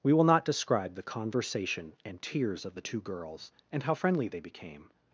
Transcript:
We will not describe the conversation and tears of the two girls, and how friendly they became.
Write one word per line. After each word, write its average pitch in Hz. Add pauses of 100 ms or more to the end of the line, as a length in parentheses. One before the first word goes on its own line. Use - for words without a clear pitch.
We 139
will 160
not 165
describe 98
the 90
conversation 104 (140)
and 90
tears 113
of 90
the 90
two 110
girls, 85 (200)
and 143
how 151
friendly 165
they 87
became. 78 (240)